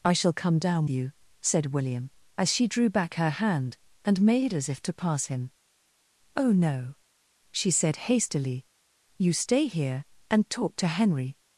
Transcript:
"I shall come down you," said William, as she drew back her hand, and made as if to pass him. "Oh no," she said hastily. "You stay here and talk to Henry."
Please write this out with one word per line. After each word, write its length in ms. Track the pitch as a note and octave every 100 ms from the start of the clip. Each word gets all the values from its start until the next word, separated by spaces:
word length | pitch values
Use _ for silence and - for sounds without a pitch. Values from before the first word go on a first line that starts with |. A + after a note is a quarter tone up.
"I 100 | F3+
shall 200 | F3 F#3
come 240 | D#3+ F#3 D#3+
down 300 | F3+ E3+ D3+
you," 220 | C3 C3 - - _
said 260 | - E3 D3
William, 420 | C#3+ C3 B2 C3 - - -
as 140 | F#3
she 140 | - A#3+
drew 220 | A#3+ A#3
back 260 | G3+ E3+
her 160 | - D#3+
hand, 460 | C#3+ A3 D#3 B2+ - _ _
and 180 | - F#3+
made 320 | G#3 B3 C4
as 140 | E3+ C#3
if 140 | C3+
to 80 | -
pass 340 | - F3+ C#3+ -
him. 240 | C3 B2 _ _ _ _ _ _ _ _ -
"Oh 160 | C4
no," 420 | F#3+ E3 C3+ B2+ - _ _ _ _ _
she 200 | - G3
said 260 | - E3+ -
hastily. 720 | - B3 - D3+ C3+ B2+ - _ _ _ _ _
"You 140 | F3+
stay 340 | D#3+ - B3+ D4+
here 400 | E3 C3+ C3 - - _
and 180 | G#3+ G#3
talk 280 | - G#3+ -
to 120 | F3
Henry." 480 | E3 A3 C#3+ C3 - _